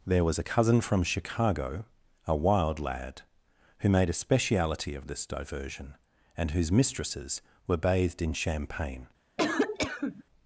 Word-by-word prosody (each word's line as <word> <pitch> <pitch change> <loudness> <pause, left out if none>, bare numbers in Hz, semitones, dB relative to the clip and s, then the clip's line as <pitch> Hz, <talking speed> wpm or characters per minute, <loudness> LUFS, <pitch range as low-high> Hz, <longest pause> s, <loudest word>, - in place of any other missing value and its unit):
There 90 -2 +4
was 80 -1 +1
a - - -2
cousin 115 0 +4
from 100 -5 +2
Chicago, 85 - -1 0.4
a 80 - +2
wild 80 -2 +3
lad, 65 -2 -6 0.6
who 105 - +3
made 95 -2 +5
a - - 0
speciality 95 - +1
of 70 - -12
this - - -5
diversion, 70 0 -9 0.4
and - - -2
whose 85 0 0
mistresses 130 +4 +1 0.3
were 90 - +2
bathed 90 0 +1
in 80 -1 -1
champagne. 70 -5 -4
85 Hz, 130 wpm, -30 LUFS, 75-95 Hz, 0.6 s, made